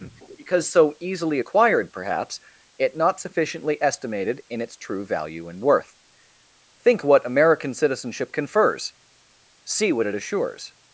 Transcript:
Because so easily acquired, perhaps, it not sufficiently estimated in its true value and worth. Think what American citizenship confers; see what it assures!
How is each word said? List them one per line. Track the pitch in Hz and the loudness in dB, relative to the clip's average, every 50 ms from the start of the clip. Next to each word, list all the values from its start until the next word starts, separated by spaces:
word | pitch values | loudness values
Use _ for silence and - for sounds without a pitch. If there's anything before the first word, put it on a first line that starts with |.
| - - - - - - - | -18 -18 -20 -20 -20 -20 -20
Because | - - - 185 180 156 | -20 -4 0 0 0 0
so | - - 180 156 147 147 _ | 2 6 6 6 6 2 _
easily | 170 185 190 165 170 160 151 | -8 -8 -6 -4 -2 -2 -2
acquired, | 135 117 - - 202 226 226 185 123 98 87 - | -2 -2 0 2 4 4 4 4 2 0 -2 -8
perhaps, | 95 92 101 87 80 110 - - - _ - _ _ _ _ _ - | -8 -6 -4 -4 -4 -4 -6 -10 -16 _ -20 _ _ _ _ _ -2
it | 135 127 - | -2 -2 0
not | 160 160 180 185 - | 0 0 0 0 -2
sufficiently | - 180 - 180 156 - - 165 - 151 147 - | -12 -6 -2 -2 -2 -2 -4 -6 -4 -4 -2 0
estimated | 151 139 - - - 117 107 101 95 104 127 139 _ _ | 0 -2 -2 -2 -8 -8 -6 -4 -2 -4 -4 -6 _ _
in | 120 113 | -8 -8
its | 117 - - | -8 -8 -10
true | _ - - 107 95 101 | _ -10 -8 -8 -8 -4
value | 92 101 82 78 78 80 82 85 85 | -4 -4 -4 -4 -8 -10 -12 -12 -12
and | 87 92 | -12 -2
worth. | 110 143 135 87 - - _ _ _ _ _ _ _ _ _ _ _ _ _ _ _ _ _ _ | 2 2 2 2 0 -6 _ _ _ _ _ _ _ _ _ _ _ _ _ _ _ _ _ _
Think | _ 240 247 190 - | _ 2 2 4 4
what | 143 143 135 - | 6 6 6 6
American | 123 123 139 156 165 156 - - 139 120 | 2 2 4 6 6 4 2 0 -8 -2
citizenship | - 156 139 127 - - 123 107 - 131 - | 0 0 0 0 -2 -6 -12 -8 -8 -8 -6
confers; | - 156 143 - - 208 214 131 73 65 - - _ _ _ _ _ _ _ _ _ _ _ _ _ _ _ | -6 -8 -8 0 2 2 4 4 2 -2 -10 -12 _ _ _ _ _ _ _ _ _ _ _ _ _ _ _
see | - - - 110 202 | -8 -4 -2 0 0
what | 147 113 107 | 0 0 -2
it | 104 98 | -2 -2
assures! | 101 - - 202 190 127 67 50 - - - _ _ _ _ | -6 -6 -4 -4 -4 -4 -4 -6 -12 -18 -20 _ _ _ _